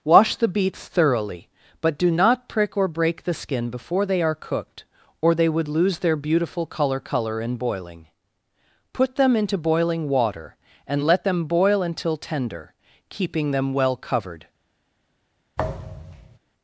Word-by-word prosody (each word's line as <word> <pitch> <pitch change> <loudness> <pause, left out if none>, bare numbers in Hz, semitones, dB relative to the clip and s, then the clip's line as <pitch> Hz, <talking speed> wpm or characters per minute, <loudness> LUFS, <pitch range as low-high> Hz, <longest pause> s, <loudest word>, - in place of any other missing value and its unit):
Wash 170 +8 +8
the 230 - +2
beets 190 -1 -2
thoroughly; 110 - +1 0.3
but 160 -2 +1
do 175 +4 +2
not 230 +9 +3
prick 210 -2 0
or 195 -1 +2
break 165 0 -1
the 175 - -2
skin 120 -6 -4
before 170 - -2
they 190 -2 0
are 160 -2 +2
cooked, 155 - -7 0.4
or 165 +1 +5
they 165 0 +3
would 160 -1 0
lose 165 +4 +1
their 165 -3 +2
beautiful 165 +3 -1
colour 140 -4 -1
colour 110 -3 -3
in 120 +2 -3
boiling. 90 -9 -6 0.9
Put 260 0 0
them 265 -2 +5
into 210 -3 0
boiling 165 -1 0
water, 115 - -1 0.3
and 145 +1 -1
let 170 +5 +3
them 180 -4 0
boil 190 +5 +3
until 165 -2 -2
tender, 120 - -6 0.3
keeping 160 -6 -3
them 135 0 0
well 130 -1 +2
covered. 95 - -5
160 Hz, 150 wpm, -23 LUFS, 130-180 Hz, 0.9 s, Wash